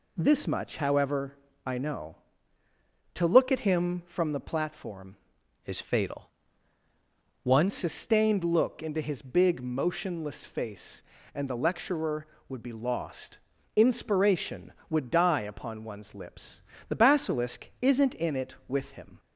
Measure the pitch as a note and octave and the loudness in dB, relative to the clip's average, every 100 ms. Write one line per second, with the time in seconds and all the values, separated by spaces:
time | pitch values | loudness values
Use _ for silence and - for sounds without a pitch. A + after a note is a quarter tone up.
0 | _ - E3 D4+ - A2+ G#2+ - C#3+ C#3+ | _ 0 4 4 2 -2 -2 -2 2 2
1 | C#3 C#3+ C#3 - _ _ - B2+ D3 A2 | 2 -2 -4 -12 _ _ -6 -4 -4 -4
2 | D#2 - _ _ _ _ _ _ _ _ | -8 -14 _ _ _ _ _ _ _ _
3 | _ - E3+ A3+ C4 F3+ G3+ F3 F3 F3+ | _ -2 6 6 6 0 2 2 0 -4
4 | E3+ - D#3 D3 - D#3+ D#3 - A#2 G2 | -8 -4 -2 -2 -4 -4 -4 -8 -12 -10
5 | F#2+ F#2 _ _ _ _ - F#2+ - A#2 | -14 -18 _ _ _ _ -8 -8 -2 -2
6 | F#2+ - - _ _ _ _ _ _ _ | 0 -6 -14 _ _ _ _ _ _ _
7 | _ _ _ _ B2 C3 E3 - E3+ - | _ _ _ _ 2 4 4 0 -4 -4
8 | - G#3+ G#3+ G3+ E3+ E3+ A#2+ - D#3 D3+ | 0 2 4 2 2 2 2 -2 -6 -4
9 | C#3 C#3 C3 E3+ F#3 C#3 B2+ B2 E3+ - | -4 -6 0 4 4 2 -4 -2 -2 -2
10 | F#3+ E3+ D#3 C#3 - - A#2 G2 - - | -6 -4 -6 -8 -8 -6 -6 -6 -14 -16
11 | _ - - C#3 C#3 A#2+ D#3 F#3 - E3 | _ -20 -12 -6 -4 0 0 -2 -4 -2
12 | D#3 D3+ D3 _ _ B2+ A#2+ A2+ A#2+ A#2 | -2 -4 -8 _ _ -8 -8 -4 -2 -2
13 | D#2 - - - _ _ _ - A#3+ A#3+ | -4 -10 -16 -18 _ _ _ 4 4 2
14 | - F#3+ G3+ F3 - F#2 F2+ - - D#3 | -2 2 4 2 -2 -8 -12 -20 -2 -2
15 | B2+ E3 F3+ C#3+ G#2 G#2 B2 A2 A2 G#2 | 2 2 4 2 -2 -6 -8 -8 -8 -10
16 | G#2 G2+ F2+ - - - - - - C#3 | -10 -10 -12 -12 -16 -16 -20 -20 -8 4
17 | A#3+ D4 - C3 A#2+ - - - B3+ C4 | 6 6 2 0 0 -4 -14 0 2 4
18 | C#4 - E3 C3+ C3 - - C3+ - - | 2 2 -2 -2 -4 -10 -4 -4 -2 -14
19 | F2 F#2+ _ | -16 -20 _